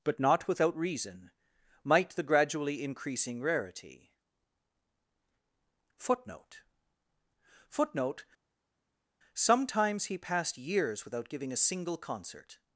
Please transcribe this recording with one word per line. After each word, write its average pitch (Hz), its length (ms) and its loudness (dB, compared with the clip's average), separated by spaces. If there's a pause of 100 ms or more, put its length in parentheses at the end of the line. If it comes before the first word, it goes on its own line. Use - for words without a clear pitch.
But - 160 -2
not 139 280 6
without 170 280 2
reason, 117 560 -6 (520)
might 170 280 6
the 170 120 -2
gradually 147 600 4
increasing 123 600 -6
rarity 92 720 -4 (1800)
Footnote - 680 -6 (1040)
Footnote: 151 540 -2 (1120)
Sometimes 220 720 2
he 185 120 -6
passed 175 400 -2
years 131 480 -2
without 120 240 -6
giving 131 240 -6
a 120 120 0
single 180 340 -2
concert. - 600 -10 (180)